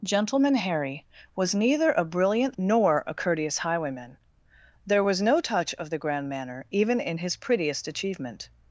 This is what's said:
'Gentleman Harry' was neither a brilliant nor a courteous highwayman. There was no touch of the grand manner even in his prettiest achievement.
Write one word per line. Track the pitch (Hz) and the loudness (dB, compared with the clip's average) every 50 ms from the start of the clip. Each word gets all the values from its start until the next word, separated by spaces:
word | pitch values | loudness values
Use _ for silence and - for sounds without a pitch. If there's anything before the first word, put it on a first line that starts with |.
| - | -2
'Gentleman | - 202 202 214 208 - 269 269 285 277 | 0 0 0 0 2 2 2 4 4 2
Harry' | 233 180 190 170 151 143 135 135 156 _ _ - - - _ _ | 2 0 0 0 0 0 -2 -6 -10 _ _ -20 -20 -20 _ _
was | - 185 180 202 | -2 -2 0 2
neither | 202 214 247 285 302 320 320 | 2 2 2 2 4 2 2
a | - - 170 | 4 2 0
brilliant | 160 170 180 185 196 214 233 254 269 - | 0 0 2 2 2 4 2 0 -2 -2
nor | - 185 190 220 233 214 175 151 147 - | -2 0 2 4 4 4 4 4 2 0
a | - - | -4 -8
courteous | - - 180 170 160 156 151 - - | -4 -2 -2 0 0 -2 -4 -4 -4
highwayman. | - 170 165 170 160 139 135 123 123 120 - _ _ _ _ _ _ _ _ - - - _ _ _ | -2 -2 -2 -2 -2 -4 -6 -8 -12 -16 -18 _ _ _ _ _ _ _ _ -20 -20 -20 _ _ _
There | 196 202 202 | 2 2 4
was | 196 202 190 180 | 4 4 2 4
no | 202 220 277 339 | 4 4 4 4
touch | 320 - 233 185 165 - - | 2 0 0 0 0 -2 -6
of | - 170 151 | -8 -6 -6
the | 165 147 | -4 -2
grand | 147 151 143 143 143 139 | -2 -2 -2 -2 -2 -4
manner | 139 135 131 127 127 131 - _ | -6 -6 -8 -8 -10 -12 -12 _
even | - 202 214 220 247 240 | 0 2 2 2 2 -2
in | - 160 165 165 | -2 -4 -4 -4
his | 170 180 - | -4 -6 -6
prettiest | - - - 247 196 165 147 139 - - | -6 -2 -2 0 0 0 -2 -2 -4 -8
achievement. | 156 156 - - 196 185 - 131 123 107 - - - _ _ _ _ | -8 -8 -6 -6 -6 -6 -6 -8 -10 -10 -12 -18 -20 _ _ _ _